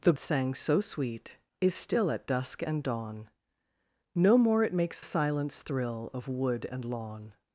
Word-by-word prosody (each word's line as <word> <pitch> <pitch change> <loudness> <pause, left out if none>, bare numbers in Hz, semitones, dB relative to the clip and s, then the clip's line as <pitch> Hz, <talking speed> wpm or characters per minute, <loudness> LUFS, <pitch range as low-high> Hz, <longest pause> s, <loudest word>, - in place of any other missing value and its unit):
The 175 - +6
sang 130 -4 0
so 150 +8 +2
sweet, 125 - -6 0.2
is 185 -1 +3
still 205 -8 +1
At - - -4
dusk 130 +4 -2
and 155 -2 -2
dawn; 110 -4 -5 0.8
No 195 +7 +7
more 225 -2 +5
it 215 - -2
makes 170 -1 -1
silence 145 -3 -1
thrill 120 -5 -4
Of 125 -1 -8
wood 130 -2 -1
and 125 0 -6
lawn. 110 -3 -8
135 Hz, 160 wpm, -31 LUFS, 120-170 Hz, 0.8 s, No